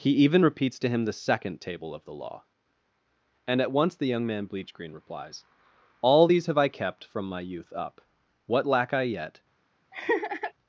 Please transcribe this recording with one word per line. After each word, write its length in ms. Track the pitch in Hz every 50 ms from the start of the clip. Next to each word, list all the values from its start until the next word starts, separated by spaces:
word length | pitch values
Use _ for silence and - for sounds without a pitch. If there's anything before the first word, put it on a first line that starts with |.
He 120 | - 135 143
even 300 | 135 143 143 156 185
repeats 380 | 180 151 - - 135 127 - -
to 100 | - 123
him 140 | 120 117 113
the 100 | 107 101
second 460 | - - - 120 110 - 101 85 -
table 340 | - 95 87 80 80 80 76
of 120 | 76 _
the 80 | 73 76
law. 320 | 73 64 55 50 - _ _ _ _ _ _ _ _ _ _ _ _ _ _ _ _ _ _ _ _ _
And 160 | - 127 127
at 120 | 127 110 131
once 240 | 143 156 180 -
the 100 | _ 151
young 180 | 131 120 117 120
man 220 | 113 110 104 101
bleachgreen 480 | 92 104 98 90 - - - 87 80 78
replies, 500 | 78 _ _ 85 73 71 76 76 - _ _ _ _ _ _ _ _ _ _ _ _ -
"All 240 | 127 139 156 170
these 220 | 170 180 175 165
have 100 | 170 151
I 100 | 147 143
kept 380 | 135 - - 107 92 - _ -
from 240 | _ _ 110 98 95
my 100 | 92 90
youth 320 | 90 92 90 85 - _
up: 300 | - - 85 - _ - _ _ _ _ _ _ _ _ _
what 200 | - 110 135 131
lack 280 | 139 135 123 123 - 143
I 100 | 131 131
yet 360 | 123 107 87 78 78 _ - _ _ _ _ _ _ _ _ _ _ - - - - 466 349 - 381 - - - 339 _ _ _